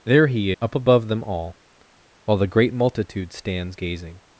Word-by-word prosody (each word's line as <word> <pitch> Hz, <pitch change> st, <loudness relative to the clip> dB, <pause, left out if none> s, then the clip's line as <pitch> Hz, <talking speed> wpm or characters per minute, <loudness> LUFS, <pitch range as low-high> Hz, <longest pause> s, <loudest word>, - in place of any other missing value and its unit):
There 145 Hz, +7 st, +7 dB
He 110 Hz, -9 st, 0 dB
up 115 Hz, -1 st, -3 dB
above 125 Hz, -5 st, +4 dB
them 110 Hz, +1 st, -3 dB
all, 85 Hz, -5 st, -7 dB, 0.7 s
while 105 Hz, -, +3 dB
the 100 Hz, 0 st, +1 dB
great 115 Hz, +5 st, +3 dB
multitude 115 Hz, -7 st, -2 dB
stands 90 Hz, -2 st, -7 dB
gazing. 85 Hz, -1 st, -9 dB
105 Hz, 165 wpm, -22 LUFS, 90-120 Hz, 0.7 s, There